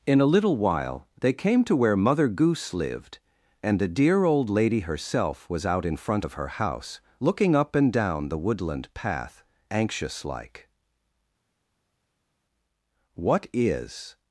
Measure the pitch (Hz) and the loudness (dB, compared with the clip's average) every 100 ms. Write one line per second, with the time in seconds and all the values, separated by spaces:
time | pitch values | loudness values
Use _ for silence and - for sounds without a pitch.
0 | - 139 139 185 208 127 101 80 64 65 | 4 4 6 4 2 2 2 0 -4 -8
1 | - _ 127 131 190 247 240 160 117 101 | -14 _ -2 0 2 2 2 2 4 4
2 | 107 147 139 98 160 165 - 90 69 60 | 2 2 0 2 0 0 -6 -6 -4 -6
3 | - - _ _ _ _ 107 98 95 90 | -12 -20 _ _ _ _ -2 0 0 2
4 | 147 196 180 147 117 101 113 113 80 76 | 2 4 2 2 2 2 2 0 -2 -6
5 | - 131 87 - - 85 90 90 85 78 | -4 -2 -2 -4 -6 -4 -2 -2 -2 -4
6 | - 104 80 - 67 - 104 60 - - | -2 -4 -4 -8 -10 -4 -4 -4 -10 -16
7 | _ _ 135 202 196 147 147 147 139 117 | _ _ -2 2 4 4 2 2 2 2
8 | 101 78 73 78 90 107 85 71 - - | 0 -2 -4 -4 -2 -2 -4 -6 -10 -8
9 | 113 76 57 - _ _ _ 107 110 - | -6 -6 -8 -16 _ _ _ -2 -2 -4
10 | 69 - 76 62 58 - _ _ _ _ | -8 -8 -8 -8 -12 -20 _ _ _ _
11 | _ _ _ _ _ _ _ _ _ _ | _ _ _ _ _ _ _ _ _ _
12 | _ _ _ _ _ _ _ _ _ _ | _ _ _ _ _ _ _ _ _ _
13 | _ - 87 180 - 120 117 65 57 - | _ -4 0 0 0 0 0 0 -6 -14
14 | - - _ | -18 -20 _